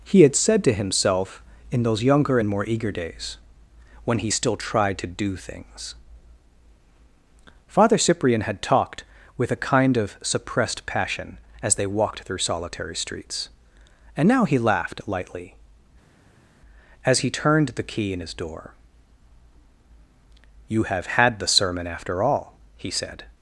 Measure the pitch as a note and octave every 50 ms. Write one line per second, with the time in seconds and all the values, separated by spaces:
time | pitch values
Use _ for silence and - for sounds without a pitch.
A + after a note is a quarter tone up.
0 | - - - G3 D#3 C3+ - - - - A3 G#3+ - C#3 G#2+ F#2 G#2 F#2+ - -
1 | - G#2 F#2 F#2 F#2+ - - - - - - - - - - B2 A#2 A#2 A2 G#2
2 | A#2 C3 C#3 D3 C#3+ - C3 A#2+ A2 G#2+ G2 G2+ - G#2+ A#2 A2+ A#2 G#2 F#2 F2+
3 | E2+ E2 - - - - - - - - - - - _ - - - - - -
4 | - - A#2+ G#2+ G#2 A2 - - - C3 G#2 - - - - A2+ G#2 G2 G2 -
5 | - F2+ F2+ - G#2 G2+ F#2+ F2 - - - - - - - - - - - -
6 | - - - - - - - _ _ _ _ _ _ - - _ _ _ _ _
7 | - _ _ _ _ _ _ - - - - - _ _ - F#3 G#3 A3+ A3 E3+
8 | - - E3+ - - C3 A#2 A2 G2+ A#2 G2+ - - - C#3 A#2+ G2 - - -
9 | - - - - - - _ - B2 - B2 - - - C#3 C3 C3 C3 B2+ A#2
10 | G#2 F#2+ - - - - - A#2 - - - C3 A2 - - - - - - A2
11 | F#2+ - - - E2 E2+ F2+ - _ - - - - A2 - - G2+ G2 G2+ G#2
12 | G#2+ G2 - - - - F#2+ F#2 - - F#2+ E2+ F2 E2+ - - F2+ E2 F2 -
13 | - - - F2+ - - - - - - - _ _ _ _ - - - - _
14 | - - - - D3+ G3+ B3+ C4+ A3 C#3+ C#3+ B2 A2+ A2+ G2+ F2 E2 - - -
15 | - - G2 F#2 F2+ - - F2+ F2+ F2+ - - - - - _ _ _ _ -
16 | _ _ _ _ _ - _ - _ _ _ _ - - - - - _ - -
17 | - C3 B2+ - - B2 - - - D3+ D3+ D#3 D3+ B2+ A#2 - G#2+ - - -
18 | G#2+ G2 F#2+ F2+ E2+ D#2+ - - F2+ D#2+ D#2+ E2 - - - - _ _ _ -
19 | _ _ - _ - _ - - - - _ - _ _ _ _ _ _ - -
20 | - _ _ _ _ _ - - - - - - - - A2 A2 G#2 - G2 F2+
21 | - - - - B2 B2 A#2 G2 F#2+ - - - G2+ F2+ F2 F2 F2 F2 E2+ -
22 | - - F2+ F2+ G#2+ C#3 C#3 G2 - - - _ - - - - - G2 - -
23 | - - F2+ - - - - _